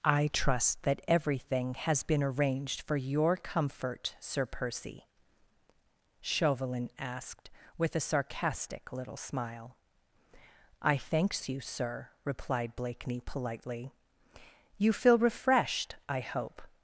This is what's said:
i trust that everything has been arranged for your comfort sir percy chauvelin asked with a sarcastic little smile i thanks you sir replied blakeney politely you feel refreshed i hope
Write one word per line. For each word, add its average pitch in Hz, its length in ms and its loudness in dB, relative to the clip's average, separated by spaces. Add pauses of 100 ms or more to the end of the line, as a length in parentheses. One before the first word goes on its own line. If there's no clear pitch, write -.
i 147 260 4
trust - 540 4
that 139 240 0
everything 131 680 0
has - 280 0
been 147 200 2
arranged 139 580 0
for 151 160 -2
your 147 400 2
comfort - 840 -2
sir - 260 -2
percy - 640 -8 (1120)
chauvelin 127 760 0
asked - 540 -10 (260)
with 165 180 0
a 160 40 0
sarcastic - 920 -4
little 127 260 -8
smile 117 600 -6 (1040)
i 147 140 4
thanks - 540 0
you 135 100 -4
sir 123 480 -6 (160)
replied 123 520 -2
blakeney 123 440 -4
politely 120 720 -6 (840)
you 214 160 6
feel 240 240 8
refreshed 233 800 2 (120)
i 135 140 -2
hope - 400 -4 (220)